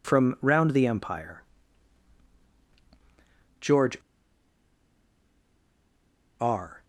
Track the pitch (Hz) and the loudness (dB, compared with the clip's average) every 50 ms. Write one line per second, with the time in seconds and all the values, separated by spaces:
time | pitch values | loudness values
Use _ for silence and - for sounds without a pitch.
0 | - - 147 135 127 127 135 - - 135 147 160 160 156 135 139 131 120 117 101 | 0 2 2 2 2 2 -2 -2 0 2 2 2 2 2 2 2 2 2 0 -4
1 | - - 101 82 78 80 - - _ _ _ _ _ _ _ _ _ _ _ _ | -6 -8 -10 -12 -12 -16 -20 -20 _ _ _ _ _ _ _ _ _ _ _ _
2 | _ _ _ _ _ _ _ _ _ _ _ _ _ _ _ _ _ _ - _ | _ _ _ _ _ _ _ _ _ _ _ _ _ _ _ _ _ _ -20 _
3 | _ _ _ _ _ _ _ _ _ _ _ _ - - 147 143 135 123 - - | _ _ _ _ _ _ _ _ _ _ _ _ 0 0 2 2 2 0 -2 -8
4 | _ _ _ _ _ _ _ _ _ _ _ _ _ _ _ _ _ _ _ _ | _ _ _ _ _ _ _ _ _ _ _ _ _ _ _ _ _ _ _ _
5 | _ _ _ _ _ _ _ _ _ _ _ _ _ _ _ _ _ _ _ _ | _ _ _ _ _ _ _ _ _ _ _ _ _ _ _ _ _ _ _ _
6 | _ _ _ _ _ _ _ _ 120 120 113 95 87 85 - - _ | _ _ _ _ _ _ _ _ -2 -2 -2 -4 -6 -14 -20 -20 _